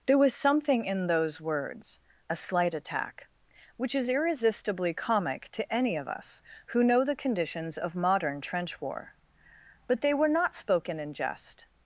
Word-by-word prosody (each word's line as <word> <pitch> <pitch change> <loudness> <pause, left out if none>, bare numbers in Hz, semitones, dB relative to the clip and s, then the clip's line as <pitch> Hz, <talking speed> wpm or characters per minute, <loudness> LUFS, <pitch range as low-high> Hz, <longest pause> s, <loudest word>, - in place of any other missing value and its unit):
There 270 +1 +7
was 275 -2 +7
something 280 -4 +4
in 190 -1 -2
those 160 -3 0
words, 155 -3 -4 0.3
"a - - -2
slight 175 -1 +4
attack," 155 -1 -5 0.5
which 255 +1 -2
is 260 -3 0
irresistibly 225 - +1
comic 200 - -1
to 220 - -5
any 240 +1 +1
of - - -5
us - - -5 0.2
who 240 0 +2
know 245 +2 +5
the 290 +1 0
conditions 165 - -2
of 170 +1 -5
modern 175 -5 +1
trench 175 +4 -4
war. - - -8 0.7
But 250 - 0
they 290 0 +3
were 305 +2 +4
not 335 +3 +2
spoken 170 -1 0
in 150 0 -7
jest. - - -4
200 Hz, 160 wpm, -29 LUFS, 165-265 Hz, 0.7 s, There